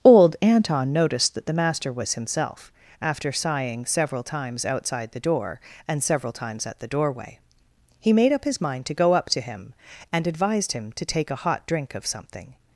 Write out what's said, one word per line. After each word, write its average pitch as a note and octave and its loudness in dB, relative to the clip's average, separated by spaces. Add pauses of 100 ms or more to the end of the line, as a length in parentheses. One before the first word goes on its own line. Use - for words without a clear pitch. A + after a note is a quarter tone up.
Old G3 10
Anton F3 2
noticed D3+ 0
that A2+ -10
the D#3 -2
master E3 -2
was A#2+ -6
himself: - -6 (280)
after D3+ -4
sighing B2+ -4
several C#3 -2
times B2+ -8
outside A#2+ -4
the B2+ -10
door A#2+ -2 (280)
and D3 -2
several B2+ -2
times A2 -8
at A2 -12
the A#2 -10
doorway, C#3 -4 (600)
he A3 4
made A3+ 6
up C#4 -2
his C#4+ -2
mind C3 -4
to D3 -6
go F3 4
up F3 0
to - -4
him, A2 -14 (380)
and E3 -2
advised F#3+ 0
him A2+ -6
to - -8
take D#3+ -2
a C#3 -4
hot D#3+ -4
drink D3+ -4
of G2 -8
something. G#2+ -12 (200)